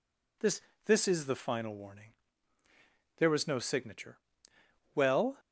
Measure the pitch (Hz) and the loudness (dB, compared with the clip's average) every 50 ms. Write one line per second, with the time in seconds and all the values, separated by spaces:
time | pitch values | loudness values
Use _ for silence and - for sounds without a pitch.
0 | _ _ _ _ _ _ _ _ - 208 - - _ _ _ _ _ - 220 214 | _ _ _ _ _ _ _ _ 0 0 0 0 _ _ _ _ _ 2 4 4
1 | - 202 180 165 147 135 127 - - - 120 117 113 110 104 101 101 98 101 101 | 4 0 0 0 0 -4 -4 -4 -2 -4 -4 -4 -4 -6 -8 -10 -12 -14 -16 -18
2 | 110 107 _ _ _ _ _ _ _ _ _ _ _ _ _ _ _ _ _ _ | -20 -20 _ _ _ _ _ _ _ _ _ _ _ _ _ _ _ _ _ _
3 | _ _ _ - 165 165 151 147 - 160 143 123 - - - 131 - 110 98 - | _ _ _ 2 2 2 4 2 0 -2 -4 -4 -4 -4 -4 -4 -4 -6 -16 -16
4 | - 113 - _ _ _ _ _ _ _ _ _ _ _ _ _ _ _ _ 151 | -16 -18 -18 _ _ _ _ _ _ _ _ _ _ _ _ _ _ _ _ 2
5 | 139 131 131 151 214 262 277 - _ _ | 4 4 4 4 2 0 -4 -8 _ _